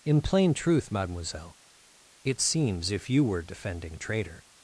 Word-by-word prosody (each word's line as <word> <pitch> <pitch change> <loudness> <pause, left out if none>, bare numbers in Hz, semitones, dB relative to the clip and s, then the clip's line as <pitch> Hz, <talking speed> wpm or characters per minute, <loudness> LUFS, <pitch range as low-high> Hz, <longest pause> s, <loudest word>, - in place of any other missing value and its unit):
"In 150 -1 +5
plain 190 0 +4
truth, 155 -3 +1
mademoiselle, 85 -4 -6 0.7
it 135 -3 -1
seems 100 - +2
if 105 +5 -4
you 145 +3 +5
were 95 -8 -1
defending 85 -2 -9
traitor." 105 -5 -5
100 Hz, 140 wpm, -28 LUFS, 85-145 Hz, 0.7 s, In